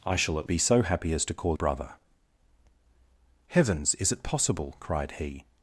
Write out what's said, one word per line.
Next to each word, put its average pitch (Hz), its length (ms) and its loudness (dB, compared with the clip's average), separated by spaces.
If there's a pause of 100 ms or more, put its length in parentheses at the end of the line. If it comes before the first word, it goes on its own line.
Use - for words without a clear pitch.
I 92 120 2
shall 82 240 0
at - 100 -8
be 87 120 0
so 120 240 4
happy 85 300 0
as 78 120 0
to 82 100 -4
call 82 240 -2
brother.' 69 420 -2 (1500)
'Heavens! 101 480 2
is - 160 0
it - 100 -4
possible?' 87 580 -2
cried 73 340 -4
he. 69 320 -8 (180)